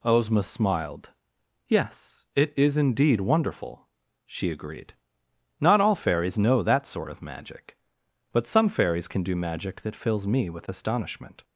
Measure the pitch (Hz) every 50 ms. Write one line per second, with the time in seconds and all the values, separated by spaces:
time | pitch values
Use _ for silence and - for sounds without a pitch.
0 | - 120 117 117 117 107 110 104 98 - - - 107 98 92 82 80 73 71 -
1 | - - _ _ _ _ _ _ _ _ _ _ _ _ 220 196 127 - - -
2 | - - - - - _ _ 139 151 151 _ 135 143 147 139 151 147 135 113 117
3 | 143 156 123 98 95 104 143 170 147 98 - - - 60 58 _ _ _ _ _
4 | _ _ _ _ _ _ - - 101 87 80 76 - 76 78 64 - - - _
5 | _ _ _ _ _ _ _ _ _ _ _ _ 143 165 202 208 196 214 208 -
6 | - 101 87 85 85 92 - 110 101 113 131 117 87 101 123 143 - - - 90
7 | 80 - 76 - - 73 67 71 73 - - - _ - _ _ _ _ _ _
8 | _ _ _ _ _ _ _ 120 117 - - 220 226 214 220 - 104 87 85 87
9 | 85 - - 101 87 95 92 87 87 85 82 82 95 95 - - _ 110 - -
10 | - 117 110 104 98 98 113 135 104 87 82 85 - - 92 - - 110 117 120
11 | 131 131 - - - - - - _ _ _